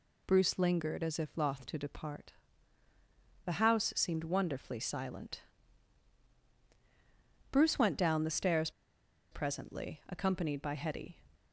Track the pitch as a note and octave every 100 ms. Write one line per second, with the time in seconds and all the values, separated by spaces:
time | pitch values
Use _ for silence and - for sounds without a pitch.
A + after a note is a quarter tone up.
0 | _ _ - F#3+ F#3 - F3+ F3 D#3 D#3+
1 | E3 D#3 D3+ - D3 C#3 - D3+ D3 -
2 | D3+ D3 - - _ _ _ _ _ _
3 | _ _ _ - - E3 A3 A3+ - -
4 | - D#3+ D#3+ F#3 F3+ C3 - A#2 - C3+
5 | C3 - - - - _ _ - _ _
6 | _ _ _ _ _ _ _ _ _ _
7 | _ _ _ _ - C4 D#4 - G#3+ D3+
8 | E3+ D#3 D#3 - F#3 D#3+ E3 - _ _
9 | _ _ _ - C#3+ C#3+ - - - D#3
10 | - F3 F#3+ F#3 D#3+ C#3+ D3 D3 D#3+ -
11 | - - - _ _